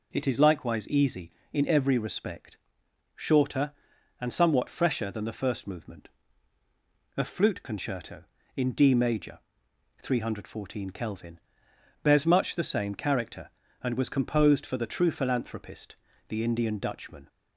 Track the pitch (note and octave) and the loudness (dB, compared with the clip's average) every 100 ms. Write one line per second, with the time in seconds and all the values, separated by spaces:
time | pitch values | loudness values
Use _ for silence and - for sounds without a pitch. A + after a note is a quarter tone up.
0 | _ - C#3 B2 D3+ D3+ B2+ A2+ - D3 | _ -2 -2 4 4 4 -2 -4 0 2
1 | C#3 F#2+ E2 _ _ D3+ C#3+ D3+ C3+ B2+ | 2 0 -12 _ _ -2 2 2 4 0
2 | G#2+ - G2 E2+ - - _ _ _ _ | 0 -6 -8 -10 -16 -20 _ _ _ _
3 | _ - - D#3 C#3 C3+ C#3+ _ _ _ | _ -12 4 4 4 -2 -6 _ _ _
4 | _ _ B2 - E3+ C#3 - - E3+ - | _ _ -6 2 4 4 0 -2 -2 0
5 | G2+ A2+ G#2+ - C3 A#2 - F#2 - - | -4 -4 -6 -2 -2 -2 -8 -10 -12 -18
6 | - _ _ _ _ _ _ _ _ _ | -20 _ _ _ _ _ _ _ _ _
7 | _ - - - G#3+ - - G#2+ - F#2+ | _ -6 -6 2 2 2 -6 -6 -4 -8
8 | - F2 - _ _ - C3 A2 C#3 B2 | -8 -16 -18 _ _ -2 -2 4 6 6
9 | A#2+ A2+ - - _ _ _ _ _ _ | 4 0 -6 -16 _ _ _ _ _ _
10 | - B2+ A2 G#2+ - A2 G2 G#2+ F#2+ - | -2 0 0 -4 -6 -10 -8 -6 -8 -6
11 | A2+ G2 E2+ E2+ _ _ _ _ _ _ | -6 -6 -12 -18 _ _ _ _ _ _
12 | D3 D3 D#3+ F3+ - - D#3 B2 G2+ G2+ | 4 4 6 4 2 -4 -2 -2 -2 -4
13 | D3 C3+ A#2 - D#2 _ _ _ B2+ A#2+ | 0 0 -2 -12 -16 _ _ _ -4 -2
14 | B2+ C3+ C3+ D3+ D3+ C#3+ - B2 A2+ - | -2 -2 0 4 6 4 0 -4 -4 0
15 | F3 - B2+ B2 - - - - - - | 0 0 0 -2 -4 -12 -12 -16 -16 -20
16 | _ _ _ A2 A#2 A#2 A2+ G#2+ G#2+ - | _ _ _ -2 0 0 0 -2 -4 -6
17 | - D2+ C#2 _ _ | -12 -14 -18 _ _